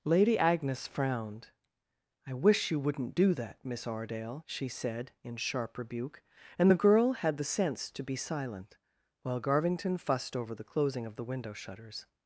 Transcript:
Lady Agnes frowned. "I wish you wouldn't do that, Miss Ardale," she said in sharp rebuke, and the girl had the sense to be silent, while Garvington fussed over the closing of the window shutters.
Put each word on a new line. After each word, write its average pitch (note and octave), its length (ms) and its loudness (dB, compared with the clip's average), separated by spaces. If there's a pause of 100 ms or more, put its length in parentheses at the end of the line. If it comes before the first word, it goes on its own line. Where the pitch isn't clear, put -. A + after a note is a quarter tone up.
Lady G3 340 4
Agnes D#3+ 500 0
frowned. A2+ 640 -4 (760)
"I B2+ 80 -6
wish F#3 380 2
you D3+ 80 0
wouldn't C#3 360 -2
do F#3 200 4
that, A2+ 300 -8
Miss B2 220 -6
Ardale," A2+ 600 -6
she - 220 -6
said A#2+ 440 -6 (120)
in A#2+ 120 -8
sharp A#2 420 -4
rebuke, A#2+ 440 -8 (360)
and F#3 120 8
the F#3+ 60 10
girl A3 380 6
had D#3 240 0
the C#3+ 80 -4
sense - 460 -2
to - 120 -10
be C3 140 -4
silent, B2+ 600 -6 (460)
while B2+ 160 -2
Garvington D#3+ 580 2
fussed - 380 -2
over A2+ 200 -4
the G#2+ 80 -12
closing C3 420 -2
of G#2+ 100 -10
the A#2+ 80 -8
window A#2 300 -6
shutters. A2+ 540 -14 (180)